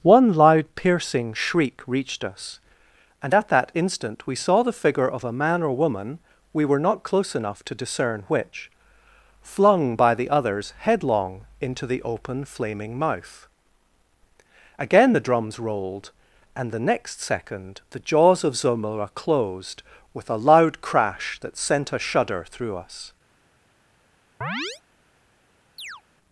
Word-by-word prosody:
One 220 +4 +8
loud 155 -1 +7
piercing 160 - 0
shriek 145 +2 -1
reached 130 +1 -4
us 95 -1 -10 0.6
and - - +1
at 210 +1 +4
that 130 -1 +3
instant 165 - -4
we 135 - -5
saw 185 - +3
the 235 -3 -4
figure 135 -3 +2
of 125 - -8
a 120 - -5
man 155 +7 0
or 150 -5 -1
woman 135 - -2 0.3
we 155 -1 +1
were 140 -1 +2
not 205 +7 0
close 195 -1 -1
enough 100 -4 -6
to - - -9
discern 110 -4 -4
which - - -4 0.7
flung 180 - +3
by 120 -1 +6
the 125 +1 -4
others 105 -9 -1
headlong 110 - 0 0.2
into 130 -1 -6
the 125 0 -4
open 125 +4 -7
flaming 110 -1 -8
mouth. 160 +2 -5 1.3
Again 250 -3 +6
the - - +2
drums 115 -3 -2
rolled, 100 -3 -7 0.5
and 125 -4 -6
the 115 - -4
next - - -2
second 95 0 -7
the - - -12
jaws 175 +3 +5
of 150 -7 -1
Zomara 110 -3 -2
closed 95 - -3 0.3
with - - -13
a 115 - -1
loud 155 +7 +6
crash - - -1
that - - -13
sent - - -1
a - - -2
shudder - - -1
through - - -7
us. - - -13
130 Hz, 135 wpm, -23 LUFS, 110-165 Hz, 1.3 s, One